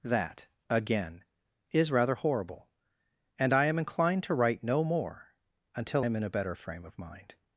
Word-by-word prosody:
That, - - -2 0.2
again, 105 -6 -1 0.5
is 160 -1 +4
rather 125 +1 +3
horrible, 120 - -3 0.7
and 130 0 +3
I 135 +2 +6
am 155 +1 +1
inclined 170 +3 +1
to - - -1
write 120 -1 +2
no 130 +7 +2
more 160 0 -4 0.4
until 120 +3 0
am 120 -1 0
in 110 -1 -2
a 105 - -4
better 95 -4 -3
frame 85 -1 -11
of - - -19
mind. - - -15
120 Hz, 165 wpm, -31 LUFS, 105-155 Hz, 0.7 s, I